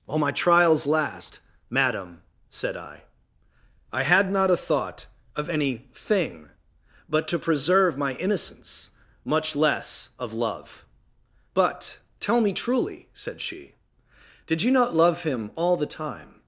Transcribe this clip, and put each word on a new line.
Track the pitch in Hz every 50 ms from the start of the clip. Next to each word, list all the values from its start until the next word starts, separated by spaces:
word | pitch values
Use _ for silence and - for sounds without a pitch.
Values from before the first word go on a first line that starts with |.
| _
While | - 135 156
my | 151 139
trials | 135 - - 175 170 175 175 165 160 147 -
last, | 139 156 156 151 120 95 90 - - - - _ _ _ _ _ _
madam, | 117 135 135 127 117 101 92 90 87 85 _ _ _ _ _ _
said | - - - 110 90
I, | 90 82 76 76 73 - _ _ _ _ _ _ _ _ _ _ _ _ _ _ _ _ _ -
I | 127 135
had | 139 175 190 202 180
not | 196 190 190 185
a | 180
thought | 165 - - 156 135 104 92 - - - - _ _ _ _ _
of | - 147 156
any | 165 156 147 139 123 113 - - _
thing, | - - - 214 196 160 107 87 80 76 73 _ _ _ _ _ _ _ _ _ - _ -
but | 151 156 156 -
to | 175 156
preserve | - 170 156 143 - 170 185 196 190 175 135
my | 135 143 135 127
innocence, | - 175 196 208 - - - - - - - - - - - _ _ _ _ _ _ _
much | 123 147 160 156 - -
less | 147 151 151 123 101 - - - - - - _
of | - 127 110 110
love. | 113 120 110 90 76 71 - - - - _ _ _ _ _ _ _ _ _ _ _ _ _ _
But, | 190 185 - - - - - - - _ _ _ _
tell | - - 226 240
me | 220 202 180
truly, | - - 233 254 254 170 107 80 - - _ _
said | - - - 87 80
she, | - - - 78 71 67 _ _ _ _ _ _ _ _ _ _ - - - _ _
did | - 160 160 170
you | 247
not | 262 262 247 - -
love | 160 165 175 160 - -
him | 160 131 117 107 104 -
all | 160 170 180 180
the | 151 151
time? | - - - 156 147 104 80 76 67 - - _